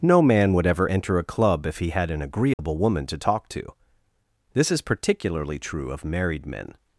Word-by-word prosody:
No 175 Hz, 0 st, +7 dB
man 105 Hz, -8 st, +6 dB
would 90 Hz, -1 st, +3 dB
ever 90 Hz, +2 st, +2 dB
enter 95 Hz, 0 st, 0 dB
a 85 Hz, -, -2 dB
club 100 Hz, -9 st, +1 dB
if 80 Hz, 0 st, -5 dB
he 85 Hz, -2 st, -2 dB
had 90 Hz, -2 st, -1 dB
an 75 Hz, -2 st, -4 dB
agreeable 80 Hz, -, -1 dB
woman 100 Hz, -8 st, +1 dB
to -, -, -6 dB
talk -, -, -1 dB
to. -, -, -10 dB, 0.8 s
This 150 Hz, +7 st, +3 dB
is 165 Hz, -, +2 dB
particularly 80 Hz, -, -2 dB
true 65 Hz, 0 st, -7 dB
of 70 Hz, -, -10 dB
married 80 Hz, -2 st, -3 dB
men. -, -, -11 dB
90 Hz, 200 wpm, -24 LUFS, 80-110 Hz, 0.8 s, No